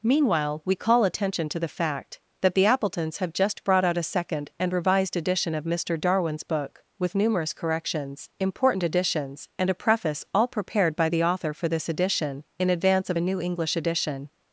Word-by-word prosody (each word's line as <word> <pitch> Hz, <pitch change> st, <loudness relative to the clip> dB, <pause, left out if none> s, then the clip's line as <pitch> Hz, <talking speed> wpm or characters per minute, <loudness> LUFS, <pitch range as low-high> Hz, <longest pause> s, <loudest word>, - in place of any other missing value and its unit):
Meanwhile, 160 Hz, -, +2 dB
we 190 Hz, -, +2 dB
call 230 Hz, +5 st, +4 dB
attention 190 Hz, -4 st, -1 dB
to 170 Hz, -, -3 dB
the 165 Hz, -, -2 dB
fact, 155 Hz, -2 st, -4 dB, 0.2 s
that 185 Hz, -1 st, +3 dB
the 190 Hz, 0 st, +6 dB
Appletons 200 Hz, -9 st, +1 dB
have 180 Hz, -4 st, -3 dB
just 195 Hz, +4 st, 0 dB
brought 190 Hz, -1 st, +4 dB
out 175 Hz, -1 st, +2 dB
a -, -, -3 dB
second 160 Hz, -4 st, -3 dB
and 180 Hz, 0 st, -1 dB
revised 190 Hz, +1 st, +2 dB
edition 175 Hz, -1 st, 0 dB
of 155 Hz, -1 st, -3 dB
Mister 170 Hz, 0 st, -1 dB
Darwin's 165 Hz, -2 st, 0 dB
book, 150 Hz, -4 st, -5 dB
with 180 Hz, -2 st, -2 dB
numerous 200 Hz, -6 st, +1 dB
corrections, 160 Hz, -4 st, -4 dB
important 190 Hz, +3 st, +1 dB
additions, 160 Hz, -5 st, -1 dB
and 185 Hz, 0 st, +1 dB
a 190 Hz, -, +1 dB
preface, 175 Hz, -8 st, 0 dB
all 220 Hz, +5 st, +4 dB
prepared 200 Hz, -7 st, 0 dB
by 165 Hz, 0 st, +2 dB
the 165 Hz, 0 st, +1 dB
author 170 Hz, -3 st, 0 dB
for 165 Hz, +2 st, -3 dB
this 160 Hz, -1 st, -2 dB
edition, 155 Hz, -4 st, -1 dB
in 185 Hz, 0 st, +2 dB
advance 190 Hz, +1 st, +2 dB
of 170 Hz, -, 0 dB
a -, -, +2 dB
new 185 Hz, +1 st, -1 dB
English 175 Hz, -2 st, -1 dB
edition. 150 Hz, -4 st, -2 dB
175 Hz, 190 wpm, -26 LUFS, 160-190 Hz, 0.2 s, the